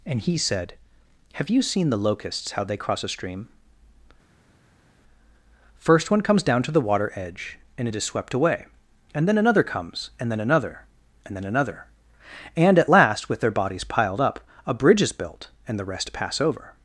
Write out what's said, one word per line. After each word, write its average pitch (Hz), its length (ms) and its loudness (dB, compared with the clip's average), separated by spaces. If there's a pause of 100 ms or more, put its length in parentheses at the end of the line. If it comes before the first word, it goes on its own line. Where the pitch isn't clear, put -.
And 127 160 -2
he 175 160 0
said," 92 360 -4 (600)
Have - 160 -6
you 247 120 4
seen 180 280 0
the 117 80 2
locusts 101 540 -2
how 104 120 -4
they 101 140 -4
cross - 260 -4
a 98 60 -6
stream} 95 400 -10 (2250)
First 160 340 2
one 208 120 2
comes 202 200 2
down 127 220 0
to 151 80 -6
the 160 80 4
water 104 360 0
edge, 92 420 -12 (200)
and 120 100 -4
it 110 100 -6
is 104 80 -6
swept - 300 -6
away, 135 340 0 (480)
and 151 120 0
then 208 100 2
another 208 260 4
comes - 560 -8
and 120 120 -2
then 110 80 -2
another, 110 460 -2 (400)
and 101 100 -10
then 95 100 -8
another, 107 420 -4 (680)
and 175 220 6
at 156 140 6
last 139 400 6
with 110 120 -2
their 117 100 2
bodies 95 340 -2
piled 107 360 -2
up 127 200 -2 (260)
a 131 80 -4
bridge 160 260 6
is 135 120 0
built - 360 -12 (180)
and 110 120 -6
the 98 60 -6
rest 92 280 -10
pass - 280 -6
over." - 340 -2 (100)